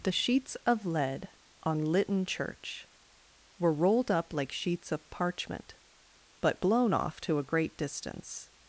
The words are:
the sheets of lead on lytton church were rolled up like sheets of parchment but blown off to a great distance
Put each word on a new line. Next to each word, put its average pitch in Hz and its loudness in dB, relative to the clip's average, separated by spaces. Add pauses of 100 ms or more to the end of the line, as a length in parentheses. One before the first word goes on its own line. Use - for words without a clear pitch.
the 190 0
sheets - 0 (100)
of 226 2
lead 160 -2 (320)
on 156 0
lytton 185 2
church - -8 (720)
were 170 4
rolled 185 4
up 170 0
like 139 -2
sheets - -2
of 156 -4
parchment - -4 (680)
but - 2
blown 220 4
off - -2
to 156 0
a 143 0
great 160 0
distance - -8 (180)